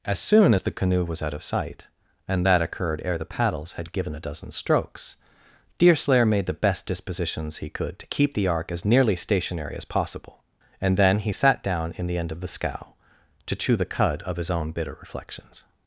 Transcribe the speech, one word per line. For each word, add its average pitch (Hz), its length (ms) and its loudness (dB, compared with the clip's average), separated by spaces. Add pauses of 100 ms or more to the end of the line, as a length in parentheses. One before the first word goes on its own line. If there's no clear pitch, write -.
As 101 160 0
soon 196 360 6
as 95 80 4
the 90 100 -2
canoe 92 320 2
was 82 180 -2
out 76 120 -2
of 78 100 -8
sight, - 460 -4 (360)
and 92 200 0
that 90 160 4
occurred 82 420 -2
ere 87 140 -2
the 82 80 -4
paddles 85 480 -4
had 85 180 -8
given 80 240 -4
a 78 40 -10
dozen 78 320 -8
strokes, - 680 -4 (600)
Deerslayer 143 480 4
made 104 200 2
the - 180 -4
best 98 220 0
dispositions 85 720 -4
he 78 120 -6
could 80 300 -6
to - 60 -12
keep - 280 0
the 98 140 0
ark 85 240 -2
as 85 140 -4
nearly 113 320 4
stationary 85 580 -2
as 80 80 -6
possible; - 580 -4 (380)
and 95 160 2
then 98 240 4
he 98 140 -2
sat - 320 2
down 82 340 -2
in 90 80 -4
the 87 120 -2
end 82 140 -2
of 85 100 -8
the 90 60 -6
scow, - 460 -4 (540)
to - 80 -4
chew 120 200 0
the - 140 -2
cud 82 320 0
of 90 160 -6
his 90 140 -2
own 80 200 -2
bitter 78 300 -6
reflections. - 640 -14 (240)